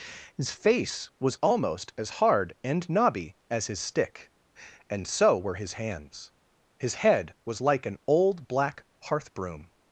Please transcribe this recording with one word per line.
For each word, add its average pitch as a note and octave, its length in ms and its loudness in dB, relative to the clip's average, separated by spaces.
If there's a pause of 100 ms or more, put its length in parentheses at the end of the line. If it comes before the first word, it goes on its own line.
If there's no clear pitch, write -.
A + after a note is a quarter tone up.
(340)
His - 140 -4
face - 680 0
was C3 240 0
almost C#3+ 520 0
as - 220 -8
hard A2+ 460 2
and D#3 260 -2
knobby D3+ 480 0 (140)
as A#2 160 -2
his G#2+ 160 -8
stick; - 500 -4 (580)
and G2 160 -6
so F#3+ 320 4
were F2+ 180 -4
his F#2+ 180 -8
hands. F#2 580 -10 (460)
His - 160 -4
head B2 400 2 (100)
was A#2+ 180 -6
like C3+ 240 2
an G2+ 220 -4
old F3 420 4
black C#3 380 -2 (160)
hearth - 320 -4
broom. F2 380 -8 (200)